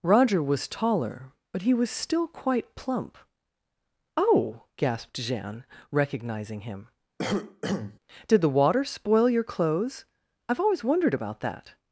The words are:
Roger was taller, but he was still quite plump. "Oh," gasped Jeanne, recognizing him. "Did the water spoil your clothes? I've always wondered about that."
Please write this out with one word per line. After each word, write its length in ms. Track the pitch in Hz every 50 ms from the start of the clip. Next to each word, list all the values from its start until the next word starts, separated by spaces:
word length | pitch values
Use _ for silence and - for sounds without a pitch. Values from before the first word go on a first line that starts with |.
| -
Roger 380 | 170 196 240 262 226 208 175
was 260 | 147 139 143 - -
taller, 640 | - - - 220 233 220 170 123 107 101 113 131 131 _ _ _ _
but 100 | - 185
he 140 | 180 240 254
was 160 | 233 247 233
still 360 | - - - - 320 339 339
quite 460 | 320 - - - 262 262 233 - _ _
plump. 460 | - - 262 254 202 113 - _ - _ _ _ _ _ _ _ _ _ _ _ _ _ _ _ _ _ _ _
"Oh," 460 | 302 370 466 427 - 113 107 110 - _ _ _
gasped 380 | - 156 131 117 110 - _ -
Jeanne, 500 | - 120 113 127 104 95 101 107 120 - _ - - - _
recognizing 720 | - 147 143 139 - 110 113 117 110 107 104 107 110 104
him. 280 | 98 120 101 98 101 _ _ _ _ _ _ _ - - 196 175 - - - _ - - 196 147 107 101 - _ _ _ - - -
"Did 140 | - 226 202
the 160 | 165 151 131
water 300 | 139 139 151 196 254 277
spoil 420 | - - - _ 208 214 220 233
your 160 | 254 240 233 226
clothes? 640 | - - - 170 156 156 170 220 262 - - - _ _ _ _ _ _ _ _
I've 140 | - 247 -
always 240 | 370 427 392 - -
wondered 280 | 233 302 370 349 277 147
about 280 | - 110 104 110 _
that." 320 | - 117 85 - _ - - _ _ _